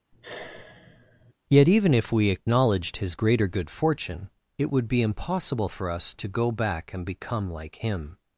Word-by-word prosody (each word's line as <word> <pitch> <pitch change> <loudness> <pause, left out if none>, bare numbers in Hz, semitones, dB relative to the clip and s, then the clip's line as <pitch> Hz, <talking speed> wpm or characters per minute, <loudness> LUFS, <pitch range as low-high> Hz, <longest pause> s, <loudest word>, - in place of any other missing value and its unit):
Yet 140 +1 +8
even 190 - +5
if 115 0 0
we 105 -2 +4
acknowledged 100 -3 +1
his 95 -6 -4
greater 110 +2 +2
good 90 0 -5
fortune, 100 - -2 0.3
it 145 +2 -1
would 130 -4 +1
be 120 +1 +1
impossible 120 - -1
for 95 0 -6
us 85 +1 -3
to 110 - -4
go 115 +4 -1
back 105 -7 -4
and 90 -2 -8
become 100 +1 -5
like 80 -1 -12
him. 95 -5 -6
110 Hz, 160 wpm, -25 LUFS, 90-125 Hz, 0.3 s, Yet